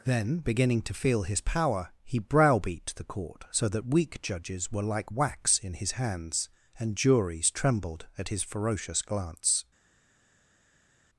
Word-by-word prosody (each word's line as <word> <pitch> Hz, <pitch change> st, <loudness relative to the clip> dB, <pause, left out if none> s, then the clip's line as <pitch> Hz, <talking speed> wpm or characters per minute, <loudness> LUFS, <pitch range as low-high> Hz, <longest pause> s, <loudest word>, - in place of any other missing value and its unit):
Then, 125 Hz, +5 st, 0 dB
beginning 125 Hz, -4 st, +2 dB
to 105 Hz, -3 st, -7 dB
feel 120 Hz, -4 st, +1 dB
his 100 Hz, -2 st, -1 dB
power, 135 Hz, -, -1 dB
he 125 Hz, -, -3 dB
browbeat 115 Hz, -, +4 dB
the -, -, -11 dB
court -, -, -10 dB
so 115 Hz, -, +2 dB
that 110 Hz, +3 st, -4 dB
weak 155 Hz, +4 st, +1 dB
judges 95 Hz, -1 st, -5 dB
were 105 Hz, -2 st, -3 dB
like 105 Hz, -1 st, -3 dB
wax -, -, +3 dB
in 95 Hz, -2 st, -10 dB
his 90 Hz, +2 st, -3 dB
hands 90 Hz, -, -2 dB, 0.3 s
and 110 Hz, -2 st, -3 dB
juries 95 Hz, -9 st, +4 dB
trembled 95 Hz, -, -1 dB
at 95 Hz, -2 st, -6 dB
his 95 Hz, -4 st, -1 dB
ferocious 105 Hz, -4 st, -2 dB
glance. 95 Hz, -6 st, +1 dB
105 Hz, 145 wpm, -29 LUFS, 90-125 Hz, 0.3 s, browbeat